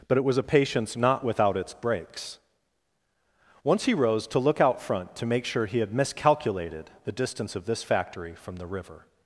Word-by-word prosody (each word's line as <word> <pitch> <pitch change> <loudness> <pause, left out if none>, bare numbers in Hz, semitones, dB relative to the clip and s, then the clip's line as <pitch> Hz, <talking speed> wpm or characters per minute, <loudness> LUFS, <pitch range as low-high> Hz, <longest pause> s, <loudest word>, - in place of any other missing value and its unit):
But 130 - +3
it 135 - +3
was 135 -1 +2
a 135 - +3
patience 135 -7 +2
not 130 +3 +3
without 105 -4 +2
its 95 - -6
breaks. - - -5 1.2
Once 205 - +2
he 260 - +4
rose 110 - +2
to 125 - +1
look 150 +3 +2
out 125 - +4
front 90 -2 -5
to - - -6
make 120 +1 0
sure 120 -2 -1
he 120 +3 -2
had 110 -2 -3
miscalculated 115 - 0 0.2
the - - -4
distance 115 -1 -5
of 95 -3 -7
this 115 0 -3
factory 85 -6 -3
from 85 +2 -14
the 90 0 -11
river. 95 0 -11
115 Hz, 195 wpm, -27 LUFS, 95-130 Hz, 1.2 s, he